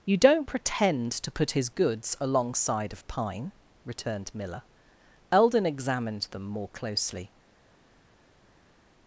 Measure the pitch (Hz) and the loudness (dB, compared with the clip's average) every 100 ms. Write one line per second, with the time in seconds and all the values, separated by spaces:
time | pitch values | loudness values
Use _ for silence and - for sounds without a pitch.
0 | - 196 262 320 277 254 - - 202 139 | 0 6 8 6 0 -6 -4 2 2 2
1 | 117 - - - 151 143 120 - 160 113 | -2 -4 -8 -2 0 0 -2 0 0 0
2 | - - 135 135 120 123 - 107 107 104 | -6 -4 0 0 0 -2 0 -2 -4 -8
3 | - - 107 95 156 - _ _ 123 117 | -8 -4 -4 -4 -10 -12 _ _ -12 -8
4 | - 104 98 107 95 87 - _ _ _ | -6 -6 -8 -8 -8 -10 -14 _ _ _
5 | _ _ _ 190 233 233 180 139 131 127 | _ _ _ 4 6 4 2 -2 -2 -2
6 | 113 107 - 98 98 104 98 - 113 104 | -2 -6 -8 -8 -6 -6 -8 -8 -6 -4
7 | - 95 92 _ _ _ _ _ _ _ | -4 -6 -12 _ _ _ _ _ _ _
8 | _ _ _ _ _ _ _ _ _ _ | _ _ _ _ _ _ _ _ _ _